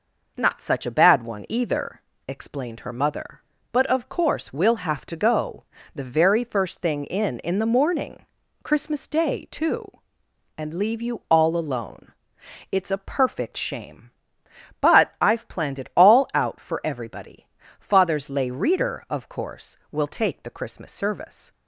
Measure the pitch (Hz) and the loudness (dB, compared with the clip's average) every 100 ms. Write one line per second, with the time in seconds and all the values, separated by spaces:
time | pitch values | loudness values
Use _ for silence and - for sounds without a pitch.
0 | _ _ _ - 247 - - 131 123 123 | _ _ _ -2 -2 -2 -2 -2 0 6
1 | 175 143 117 107 - 233 214 113 50 - | 6 6 2 -10 -6 -4 -2 -2 -4 -12
2 | _ _ - 135 - 143 123 113 120 120 | _ _ -12 -8 -8 -6 -8 -10 -10 -2
3 | 147 - - - _ _ _ 247 262 254 | -2 -2 -12 -18 _ _ _ 0 2 0
4 | - - 339 131 - 139 202 226 175 143 | 0 0 0 0 -6 0 2 2 -2 -6
5 | - 160 214 208 104 - _ - - 151 | -6 -2 2 2 -2 -10 _ -20 -14 -10
6 | 131 139 180 214 240 202 185 - 170 147 | -2 2 4 2 0 -2 -2 -2 -2 -2
7 | 143 196 196 123 - 190 220 240 302 339 | -4 -2 -2 -2 -2 0 2 2 2 0
8 | 95 - _ _ _ _ - 294 - 302 | -6 -12 _ _ _ _ -2 0 0 -4
9 | - 302 320 120 - - 320 233 - - | -2 0 0 -2 -6 -4 -2 -2 -8 -18
10 | _ _ _ _ _ - 156 170 214 220 | _ _ _ _ _ -8 -6 -4 -4 -2
11 | 233 240 _ 165 160 170 160 127 87 - | -4 -6 _ 4 4 0 -2 -4 -6 -14
12 | - _ _ _ - - - 190 - 196 | -20 _ _ _ -20 -20 -4 -4 -2 -6
13 | - - 254 - 117 - - 123 98 76 | -4 0 0 0 -6 -6 -6 -8 -12 -18
14 | 120 _ _ _ _ - - - 294 302 | -20 _ _ _ _ -20 -20 0 6 6
15 | 160 _ 180 226 _ - 147 139 127 - | 4 _ 0 0 _ -4 -4 -4 -2 6
16 | 190 240 - 151 123 - - - 156 123 | 8 8 4 0 0 -4 -6 -4 -4 -6
17 | 117 101 - - _ _ - _ _ 190 | -10 -10 -14 -20 _ _ -20 _ _ 4
18 | 175 151 139 139 127 127 233 359 120 85 | 4 0 -2 -2 -2 -2 -2 0 -2 -4
19 | - 143 - - 92 - - - _ 147 | -6 -8 -6 -8 -8 -6 -8 -8 _ -4
20 | 147 - 214 - 123 - 120 - - - | -4 -2 -4 -4 -14 -8 -6 -6 -6 -4
21 | 202 185 - - - _ | -4 -4 -10 -10 -12 _